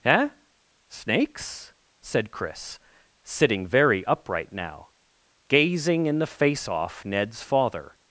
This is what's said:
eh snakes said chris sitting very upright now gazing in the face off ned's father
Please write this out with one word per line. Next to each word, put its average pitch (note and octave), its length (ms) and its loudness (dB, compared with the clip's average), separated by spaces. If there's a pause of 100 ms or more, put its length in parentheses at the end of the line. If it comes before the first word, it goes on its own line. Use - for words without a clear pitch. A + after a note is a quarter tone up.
eh G#3 260 4 (580)
snakes - 840 -4 (280)
said G#2+ 300 -2
chris - 480 -10 (440)
sitting G2 440 0
very A#2 380 4
upright E2+ 460 -2
now E2+ 380 -10 (580)
gazing E3 580 2
in D3+ 140 0
the D#3 80 0
face D3 400 0
off E2+ 380 -4
ned's G#2 380 -2
father A#2 540 -2 (120)